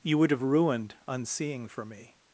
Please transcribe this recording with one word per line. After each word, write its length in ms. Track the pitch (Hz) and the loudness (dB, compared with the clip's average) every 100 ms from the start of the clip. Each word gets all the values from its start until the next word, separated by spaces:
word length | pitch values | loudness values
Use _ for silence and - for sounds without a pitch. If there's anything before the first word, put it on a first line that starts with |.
You 140 | 165 151 | 2 4
would 140 | 160 | 4
have 120 | 135 | 4
ruined 520 | 131 147 165 120 107 - - | 4 4 4 0 -4 -12 -8
unseeing 600 | 131 117 - 147 135 113 | -6 -6 -6 -6 -6 -10
for 160 | - | -12
me." 320 | 110 104 - _ _ | -12 -16 -20 _ _